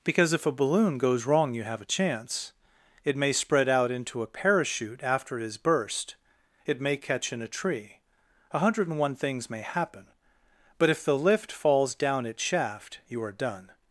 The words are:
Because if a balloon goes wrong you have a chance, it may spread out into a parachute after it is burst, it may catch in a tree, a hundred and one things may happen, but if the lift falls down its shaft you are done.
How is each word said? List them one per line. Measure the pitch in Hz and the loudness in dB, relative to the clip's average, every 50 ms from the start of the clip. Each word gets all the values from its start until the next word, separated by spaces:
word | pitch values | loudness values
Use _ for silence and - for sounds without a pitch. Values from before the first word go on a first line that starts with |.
| _ | _
Because | - 156 - 175 151 165 | 2 4 4 4 4 2
if | 160 - | 2 0
a | 156 | -2
balloon | 131 131 139 135 160 208 226 196 143 | 2 2 2 2 4 4 2 2 2
goes | 123 127 127 123 123 113 | 2 2 2 2 2 2
wrong | 131 147 160 156 135 117 | 2 4 4 4 0 -2
you | 117 107 | -6 -6
have | 110 113 107 | -6 -8 -8
a | 101 | -6
chance, | - - - 190 180 131 110 117 - - - - - _ _ _ _ _ _ _ _ _ _ _ | -6 -2 -2 0 0 -2 -4 -6 -8 -8 -8 -8 -10 _ _ _ _ _ _ _ _ _ _ _
it | 147 135 | -2 0
may | 139 143 139 131 | 0 0 0 0
spread | - - - 151 139 135 131 | 0 0 2 2 4 4 4
out | 131 127 123 123 | 4 4 2 0
into | 127 123 123 - - 120 | -2 -6 -8 -8 -6 -6
a | 113 | -8
parachute | - - - - 190 202 185 147 - - - 117 107 120 139 151 | -8 -10 0 2 2 4 4 2 -2 -4 -6 -6 -8 -10 -6 0
after | 127 131 135 - - 131 | 0 0 0 0 -6 -8
it | 120 113 | -8 -6
is | 110 107 | -8 -10
burst, | 110 _ 165 165 135 107 - - - - - - _ _ _ _ _ _ _ _ _ _ | -2 _ 2 2 2 2 -2 -6 -8 -8 -10 -14 _ _ _ _ _ _ _ _ _ _
it | - 143 127 | -4 -4 -2
may | 139 143 143 | 0 -2 -2
catch | 139 - - 139 120 - - | -2 -2 -4 -4 -2 -2 -6
in | 127 117 | -6 -8
a | 113 110 | -8 -8
tree, | - - - 190 160 113 104 104 - _ _ _ _ _ _ _ _ _ _ _ | -8 -4 -4 -4 -4 -4 -8 -12 -20 _ _ _ _ _ _ _ _ _ _ _
a | - 147 | -2 2
hundred | 170 220 214 220 196 | 2 2 2 2 -2
and | 165 160 151 | 0 0 0
one | 147 143 135 | 0 0 0
things | - - 143 131 123 113 - | -2 -2 -2 -2 -4 -6 -8
may | 117 110 | -10 -10
happen, | 104 - - 175 170 - - 98 95 _ _ _ _ _ _ _ _ _ _ _ _ _ _ | -10 -4 -4 -4 -4 -4 -8 -20 -20 _ _ _ _ _ _ _ _ _ _ _ _ _ _
but | _ 165 156 | _ 2 4
if | 156 - - | 4 2 0
the | 160 143 | 0 0
lift | 135 151 190 214 214 - - | 2 4 2 2 2 0 -10
falls | - - - 151 139 135 139 127 - | -16 0 4 4 6 6 4 0 0
down | _ 147 139 139 135 120 | _ -2 0 0 -2 -4
its | 113 113 - | -6 -6 -6
shaft | - - 185 170 135 110 104 104 - - - - _ _ | -4 -2 0 0 0 -2 -4 -10 -14 -18 -20 -20 _ _
you | 120 117 | -6 -6
are | 110 104 | -6 -6
done. | 98 - 135 123 101 92 92 - - _ _ _ | -6 -4 -4 -4 -4 -8 -14 -20 -20 _ _ _